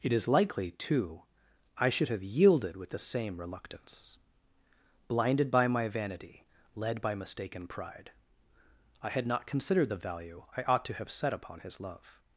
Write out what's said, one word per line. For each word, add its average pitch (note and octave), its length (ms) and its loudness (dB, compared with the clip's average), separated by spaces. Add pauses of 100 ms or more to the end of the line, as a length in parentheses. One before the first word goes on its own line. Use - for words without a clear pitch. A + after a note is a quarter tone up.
It A#2 120 2
is A2+ 140 2
likely, B2+ 440 2
too, F#2 520 -2 (540)
I B2+ 120 4
should C3+ 200 0
have G#2 140 -4
yielded A2+ 540 6
with F#2 140 -10
the - 80 -6
same G#2 420 -2
reluctance. - 760 -10 (920)
Blinded B2+ 420 2
by B2 180 6
my A#2 200 2
vanity G#2 580 -6 (300)
led A2 260 -4
by G#2+ 140 -2
mistaken F#2+ 500 -8
pride - 460 -12 (920)
I A2 80 -4
had B2 160 -2
not A#2+ 220 -2
considered C#3+ 420 2
the G#2+ 80 -2
value E2+ 480 -8 (120)
I B2+ 80 -4
ought B2+ 220 2
to G#2+ 80 -6
have G#2+ 160 -8
set C#3 240 -2
upon - 260 -12
his - 200 -12
love. - 400 -14 (160)